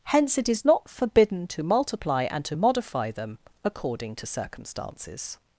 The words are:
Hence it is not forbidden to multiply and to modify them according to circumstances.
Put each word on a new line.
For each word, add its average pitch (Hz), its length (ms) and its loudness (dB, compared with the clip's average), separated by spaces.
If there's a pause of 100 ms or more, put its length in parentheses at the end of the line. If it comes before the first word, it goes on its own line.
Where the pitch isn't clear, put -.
Hence 294 320 4
it 233 120 0
is 233 160 -2
not 302 240 4
forbidden 214 580 4
to - 160 -6
multiply 165 600 0
and 147 220 -4
to 156 100 -6
modify 165 580 0
them 110 260 -10 (260)
according 117 520 -4
to - 100 -12
circumstances. - 1120 -10 (180)